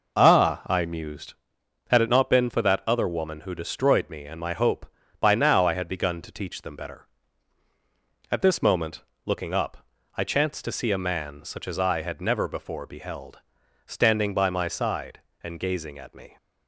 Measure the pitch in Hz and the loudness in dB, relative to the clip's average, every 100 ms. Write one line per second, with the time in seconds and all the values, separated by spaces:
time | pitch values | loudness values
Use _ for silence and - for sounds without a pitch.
0 | _ - 135 170 87 76 - 90 85 82 | _ 6 8 8 4 0 -2 0 0 -4
1 | 78 73 - - _ _ _ _ _ 120 | -6 -8 -14 -20 _ _ _ _ _ 2
2 | 113 123 131 127 123 117 101 95 - 120 | 4 4 4 2 2 0 2 0 0 0
3 | 101 82 78 78 95 90 85 - 139 113 | 0 -2 -4 -8 -8 -8 -8 -2 2 2
4 | 85 78 71 82 85 87 120 95 - _ | 0 -12 -12 -8 -6 0 0 -2 -10 _
5 | _ _ 107 107 147 110 90 87 85 92 | _ _ 2 4 4 4 4 0 -4 -2
6 | 92 85 - - 95 - 80 73 71 71 | -2 -2 -10 -8 -8 -8 -12 -10 -12 -12
7 | _ _ _ _ _ _ _ _ _ _ | _ _ _ _ _ _ _ _ _ _
8 | _ _ _ 117 190 - 110 90 80 - | _ _ _ 2 2 4 2 2 -2 -8
9 | _ _ - 101 85 95 82 - _ _ | _ _ -6 -4 -2 -2 -2 -8 _ _
10 | _ - 98 143 151 - - - 117 98 | _ -6 -2 0 -2 -4 -8 -4 -2 0
11 | 90 85 76 73 - - - 85 92 82 | -2 -4 -6 -12 -12 -10 -8 -2 0 0
12 | 80 76 92 113 87 78 - 80 71 76 | -4 -4 -2 -2 -2 -6 -8 -10 -10 -12
13 | 90 80 69 - _ _ _ _ - - | -10 -10 -12 -20 _ _ _ _ -20 2
14 | 117 107 104 98 95 90 87 - 117 85 | 2 4 0 2 0 0 -2 -2 -4 -4
15 | 67 - _ _ 87 85 92 90 76 71 | -8 -18 _ _ -10 -6 -4 -4 -6 -12
16 | 65 69 62 - _ _ | -16 -18 -20 -20 _ _